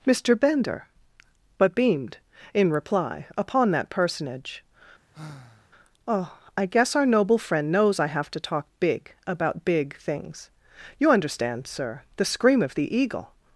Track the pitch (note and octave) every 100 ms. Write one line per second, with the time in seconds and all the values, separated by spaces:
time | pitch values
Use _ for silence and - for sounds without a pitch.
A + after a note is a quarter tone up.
0 | - B3 - A#3 C#4+ D4+ G#3 - - _
1 | _ _ _ _ _ _ F#3+ G3+ B3 D3+
2 | A#2+ - _ _ - - F#3+ D3+ - G3+
3 | C#3+ D#2 - - G3 C4 A#3 D#3 - -
4 | F3 - C#3+ B2+ - - _ _ - -
5 | _ D3+ D#3 C#3 A#2+ A2+ _ _ _ _
6 | - G#3 F3 - - - F#3+ A#3 B3+ D4
7 | C4+ A3 G3+ A#3 - D#3+ D3+ F#3 G#3+ F#3+
8 | D3 D3 D3 D#3 - D#3 - _ F3 B2+
9 | - _ - E3+ E3 - - E3 C#3+ -
10 | - D3 - - - _ _ - - -
11 | D#4 A3+ D3+ - A#2+ A#2 C3 - B2+ A#2+
12 | _ - G3 - A#3+ C4+ C#3 - D3 A3+
13 | C4 - - _ _